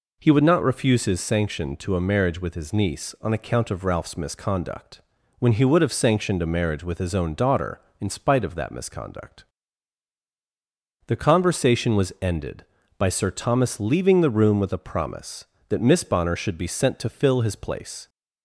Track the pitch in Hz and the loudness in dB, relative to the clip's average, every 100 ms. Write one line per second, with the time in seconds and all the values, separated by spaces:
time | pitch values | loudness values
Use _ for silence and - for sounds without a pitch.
0 | _ _ 160 147 151 175 131 - 135 123 | _ _ 4 6 6 4 0 0 2 2
1 | - 90 - 107 104 - 73 71 - 90 | 2 -2 0 0 0 -4 -6 -6 -4 -2
2 | 92 101 90 85 90 87 76 107 98 69 | 0 2 0 -2 -8 -8 -4 0 0 -2
3 | - - 110 110 - 120 113 92 95 85 | -12 -8 -4 -4 -2 -2 -2 -4 -2 -2
4 | - - 76 - - 95 80 - _ - | -4 -8 -8 -6 -4 -4 -4 -10 _ -20
5 | _ _ _ _ 120 107 131 170 151 - | _ _ _ _ 2 4 4 4 2 2
6 | 127 107 - 95 82 85 85 76 87 85 | 2 2 0 -2 0 0 -2 -4 -6 -4
7 | 92 95 85 76 127 120 57 - _ _ | -2 -2 -2 0 0 0 -2 -10 _ _
8 | 101 - - 135 82 85 57 60 - - | -8 -4 0 0 0 -6 -8 -8 -10 -12
9 | 50 50 - - _ _ _ _ _ _ | -12 -14 -16 -20 _ _ _ _ _ _
10 | _ _ _ _ _ _ _ _ _ _ | _ _ _ _ _ _ _ _ _ _
11 | - 117 147 170 180 160 131 120 123 104 | -6 0 4 4 4 2 2 2 2 2
12 | 90 - 92 85 69 - _ _ _ _ | 0 -2 -2 -2 -6 -14 _ _ _ _
13 | 95 - 98 - - 123 123 - 104 160 | -2 0 -2 -2 -2 0 0 -2 -2 2
14 | 190 190 156 107 107 104 95 92 - 90 | 4 4 4 4 4 4 0 -4 -6 -4
15 | 73 50 - - - _ _ 98 117 175 | -4 -8 -14 -18 -20 _ _ 0 4 4
16 | - 95 85 85 - 85 87 - 131 - | 2 0 0 -2 -4 -6 -8 -2 -2 -2
17 | - - 139 127 113 - - - - - | -10 0 0 2 0 -4 -8 -8 -10 -16
18 | - _ _ _ | -18 _ _ _